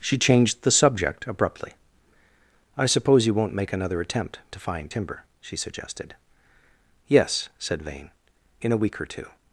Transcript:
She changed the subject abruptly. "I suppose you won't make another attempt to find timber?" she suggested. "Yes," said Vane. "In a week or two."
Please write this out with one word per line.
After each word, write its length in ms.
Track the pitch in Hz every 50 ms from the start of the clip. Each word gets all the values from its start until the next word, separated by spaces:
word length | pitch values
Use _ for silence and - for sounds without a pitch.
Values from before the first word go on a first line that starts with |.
She 160 | - - 143
changed 460 | 123 - - 127 123 120 107 - _ -
the 80 | 135
subject 540 | - - 147 143 123 98 82 73 - - -
abruptly. 480 | 123 98 - 104 85 - - - - - _ _ _ _ _ _ _ _ _ _ _ _ _ _ _ _ _ _ _ _
"I 120 | 135 135
suppose 380 | 127 - 139 - - 139 127 110
you 80 | 113 101
won't 200 | 107 110 101 -
make 180 | 98 98 -
another 300 | - 95 92 87 90 85
attempt 380 | 87 - - 120 92 82 - - _ _
to 80 | - -
find 320 | - - 87 80 76 76
timber?" 360 | - 117 98 - 67 - - _ _ _
she 160 | - - 95
suggested. 580 | - - - - - - - - - - - - _ _ _ _ _ _ _ _ _ _ _ _ _ _ _ _ _ _ _
"Yes," 400 | 143 131 92 - - - - - _ _
said 240 | - - 87 76
Vane. 280 | 76 76 71 71 73 - _ _ _ _ _ _ _ _ _ _
"In 120 | - 117
a 40 | 117
week 240 | 107 110 101 - -
or 40 | -
two." 220 | - - - - - - _ _ _